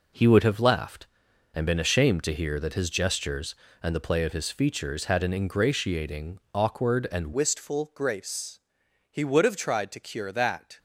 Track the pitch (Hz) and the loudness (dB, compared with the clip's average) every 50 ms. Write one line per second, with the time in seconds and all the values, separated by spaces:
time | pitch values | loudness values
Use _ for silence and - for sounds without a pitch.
0 | _ _ _ - 117 117 113 104 - 113 101 104 117 123 117 76 55 - - - | _ _ _ 4 6 8 8 8 8 6 2 4 4 4 4 4 -4 -12 -14 -20
1 | - _ _ _ _ _ _ _ _ _ - 82 80 82 85 82 80 - - 127 | -20 _ _ _ _ _ _ _ _ _ -6 -2 0 0 0 0 0 2 2 4
2 | 139 143 95 82 - - 78 - 85 76 73 73 76 78 - 101 90 82 - - | 4 4 2 0 -2 -4 -4 -2 -2 -2 -2 -2 -4 -4 -4 -4 -4 -2 -2 -2
3 | 90 95 - - - 73 71 69 - - - _ - - - _ - 85 82 80 | 0 0 -2 -2 -4 -6 -6 -6 -8 -10 -14 _ -20 -20 -20 _ -4 -2 -2 -2
4 | - - 85 82 82 76 - 82 - - - - 139 147 - - - 69 71 - | -2 0 0 0 0 -2 -2 -4 -6 -6 -4 -2 -2 -2 0 -4 -6 -6 -6 -6
5 | - - 95 90 92 90 92 95 98 90 - 101 104 135 139 - - 98 87 80 | -2 0 0 0 2 0 -2 -2 -4 -2 0 0 0 0 0 -2 -2 -2 -2 -2
6 | 78 69 73 76 76 82 95 - _ _ - 101 107 110 - - 123 120 120 127 | -4 -6 -8 -8 -10 -10 -12 -16 _ _ -2 -2 -2 -2 -2 -2 0 0 0 0
7 | 123 - - 90 82 78 78 131 151 - - - - - 147 147 151 151 _ - | -2 -2 -4 -4 -4 -2 -2 -2 0 -2 -2 -6 -6 -6 -4 -4 -4 -6 _ -4
8 | 139 131 110 95 - - - - - - - _ _ _ _ _ _ _ _ _ | -2 -2 -2 -4 -8 -10 -10 -10 -10 -12 -16 _ _ _ _ _ _ _ _ _
9 | _ _ _ 147 151 139 131 151 185 226 208 - - 151 123 107 101 98 - 117 | _ _ _ -4 -2 2 4 4 4 4 0 -2 -4 -2 -2 -2 -2 -4 -10 -16
10 | - - - 117 101 98 95 117 123 113 95 - _ _ - - | -16 -10 -8 -8 -8 -6 0 0 0 0 0 -4 _ _ -20 -20